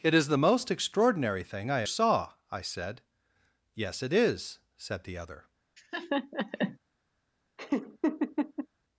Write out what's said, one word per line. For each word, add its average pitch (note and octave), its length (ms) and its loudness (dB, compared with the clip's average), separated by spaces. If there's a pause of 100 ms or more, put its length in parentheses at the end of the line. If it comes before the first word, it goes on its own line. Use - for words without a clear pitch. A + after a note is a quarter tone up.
"'It D#3+ 120 4
is D#3 120 6
the D3+ 100 4
most G3+ 340 4
extraordinary D#3 720 2
thing G#2 260 -6
I C3+ 160 0
saw,' F#3+ 480 2 (180)
I G2+ 100 -6
said. F#2+ 400 -8 (760)
"'Yes, G2 260 -4
it B2+ 120 -2
is,' F3+ 460 2 (180)
said - 260 -8
the F2+ 140 -8
other. E2+ 300 -12 (3500)